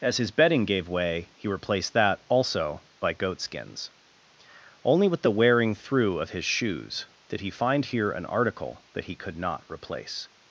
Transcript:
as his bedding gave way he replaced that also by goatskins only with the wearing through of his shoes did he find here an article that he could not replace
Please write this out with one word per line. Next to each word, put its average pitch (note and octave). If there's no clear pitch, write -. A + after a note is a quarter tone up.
as B2
his A#2
bedding D3+
gave F#2
way F2
he -
replaced G2
that G2+
also F2+
by F2
goatskins D#2+
only E3+
with E3+
the C3
wearing A2+
through G#2
of E2
his F2
shoes C2+
did -
he F#2+
find C3
here G#2+
an E2+
article G2
that -
he F#2
could E2+
not F2
replace -